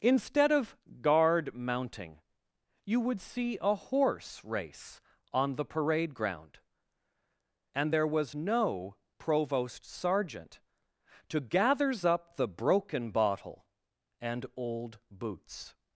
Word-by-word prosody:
Instead 265 +5 +5
of 285 -6 +2 0.3
guard 160 +2 +5
mounting, 120 -10 -5 0.6
you 230 +4 +2
would 245 -4 -1
see 240 +5 -4
a 205 +1 +3
horse 270 +6 0
race 105 -8 -7 0.3
on 135 +1 +1
the 150 - -2
parade 155 0 0
ground, 90 - -5 1.2
and 150 +3 +1
there 155 -1 +4
was 150 -2 -1
no 150 - 0 0.2
provost 145 -5 0
sergeant 180 - -3 0.7
to 155 - 0
gathers 245 - +2
up 170 0 +2
the - - +1
broken 120 - 0
bottle 105 -2 0 0.6
and 120 +1 -4
old 115 -2 -6
boots. 100 -2 -9
150 Hz, 110 wpm, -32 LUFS, 115-195 Hz, 1.2 s, Instead